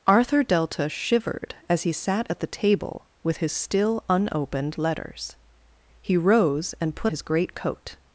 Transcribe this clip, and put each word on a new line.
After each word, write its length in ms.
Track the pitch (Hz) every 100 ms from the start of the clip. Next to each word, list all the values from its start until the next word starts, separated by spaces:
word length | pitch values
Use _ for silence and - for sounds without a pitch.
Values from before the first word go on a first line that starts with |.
| -
Arthur 360 | 202 247 285
Delta 460 | 277 170 160 - 147
shivered 640 | - - 240 - - - - -
as 140 | 170
he 80 | 175
sat 340 | 160 - 202 -
at 100 | -
the 80 | 156
table 600 | - 208 196 - - _ _
with 140 | 165 160
his 140 | 156
still 520 | - - 196 214 226 -
unopened 720 | 185 202 156 139 135 143 156
letters. 580 | 160 156 - - - - _ _ _ _ _ _
He 160 | - 180
rose 580 | 175 226 165 143 175 -
and 160 | 160 -
put 160 |
his 160 | 220 156
great 340 | - 160 185
coat. 400 | - 147 - - - _